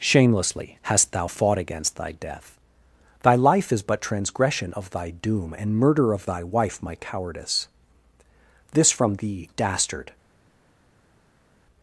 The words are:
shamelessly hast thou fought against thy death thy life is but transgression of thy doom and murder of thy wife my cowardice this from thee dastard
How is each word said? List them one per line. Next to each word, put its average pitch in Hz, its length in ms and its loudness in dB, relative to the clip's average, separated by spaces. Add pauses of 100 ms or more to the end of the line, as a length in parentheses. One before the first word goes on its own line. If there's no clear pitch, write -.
shamelessly 110 760 2
hast - 300 2
thou 87 160 -2
fought 101 340 0
against 80 380 -6
thy 80 160 -8
death 78 420 -14 (680)
thy 123 120 8
life 143 380 4
is 107 100 0
but - 180 -2
transgression 101 720 -2
of 98 180 -12
thy 87 180 -6
doom 87 460 -4
and 107 220 -2
murder 131 360 4
of 98 120 -4
thy 87 180 -4
wife 95 400 -2
my 82 140 -10
cowardice - 720 -8 (1040)
this 156 180 4
from 107 240 0
thee 95 400 -8
dastard 95 560 -4 (1700)